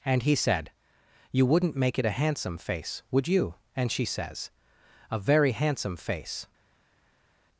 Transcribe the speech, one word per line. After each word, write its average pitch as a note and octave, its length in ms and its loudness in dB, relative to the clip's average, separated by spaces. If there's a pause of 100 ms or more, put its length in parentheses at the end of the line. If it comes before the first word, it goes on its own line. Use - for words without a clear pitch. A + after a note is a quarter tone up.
And B2+ 200 0
he D3 120 4
said, F2 360 -2 (600)
'You C3 140 4
wouldn't E3 300 2
make C3 240 0
it A#2+ 60 0
a G#2+ 60 2
handsome B2 460 -2
face, - 540 -6
would C3 160 2
you?' D#3+ 280 0 (200)
and B2 160 -2
she B2 140 -2
says, - 460 -8 (580)
'A A2 100 -2
very C#3 320 4
handsome A#2+ 460 -2
face.' - 500 -6 (1120)